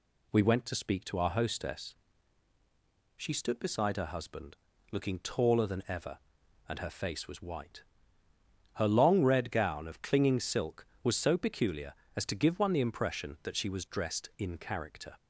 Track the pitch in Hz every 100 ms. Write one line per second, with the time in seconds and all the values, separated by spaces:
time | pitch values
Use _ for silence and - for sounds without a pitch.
0 | _ _ _ 107 101 120 - - - 95
1 | - 92 87 101 117 - 67 - - -
2 | _ _ _ _ _ _ _ _ _ _
3 | _ _ - 147 - 120 - - 104 101
4 | 80 85 - - 71 - _ _ _ 101
5 | - 92 - - 120 117 107 95 - 87
6 | 76 71 _ _ _ _ - 78 85 -
7 | 95 78 - 78 87 82 71 - _ _
8 | _ _ _ _ _ _ _ - 107 107
9 | 147 196 131 131 120 117 95 76 82 -
10 | - 139 139 127 - 120 80 - - _
11 | 123 - - 175 233 - 107 73 71 -
12 | _ - - 98 147 180 202 165 120 -
13 | 101 - 73 73 - - 101 95 - -
14 | 80 - - - 95 85 - 95 76 -
15 | - -